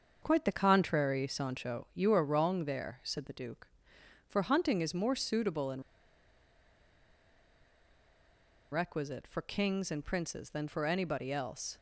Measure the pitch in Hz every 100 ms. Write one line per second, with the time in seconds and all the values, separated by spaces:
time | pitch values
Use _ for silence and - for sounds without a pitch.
0 | _ _ - 320 - - 196 190 175 156
1 | 139 135 135 - 135 131 127 120 - 175
2 | 196 208 143 151 165 190 143 135 - 127
3 | - - 135 - 123 120 - _ _ -
4 | - - _ 208 180 302 339 196 160 175
5 | 220 262 - 220 202 156 135 131 - _
6 | - _ _ _ _ _ _ _ _ _
7 | _ - _ _ _ _ - _ _ _
8 | _ _ _ _ _ _ _ 151 180 160
9 | 143 127 - - - - 202 190 185 147
10 | - 185 160 - - 151 151 - 151 185
11 | 170 139 131 143 123 - - -